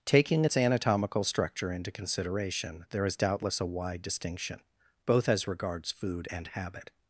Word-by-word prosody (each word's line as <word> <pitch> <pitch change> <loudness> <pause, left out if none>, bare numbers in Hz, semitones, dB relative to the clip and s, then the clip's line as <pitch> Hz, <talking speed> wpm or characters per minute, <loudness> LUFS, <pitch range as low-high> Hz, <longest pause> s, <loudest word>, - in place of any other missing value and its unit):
Taking 150 +3 +6
its 155 -2 +4
anatomical 110 -5 +3
structure 95 - 0
into 90 0 -6
consideration, 95 -4 -3
there 100 -3 -1
is 95 -2 0
doubtless 100 0 +1
a 95 - 0
wide 90 0 -5
distinction, 90 0 -4 0.5
both 120 0 +5
as 100 -4 +3
regards 90 -3 -3
food 90 -4 -6
and 90 -2 -7
habit. - - -9
95 Hz, 150 wpm, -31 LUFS, 90-110 Hz, 0.5 s, Taking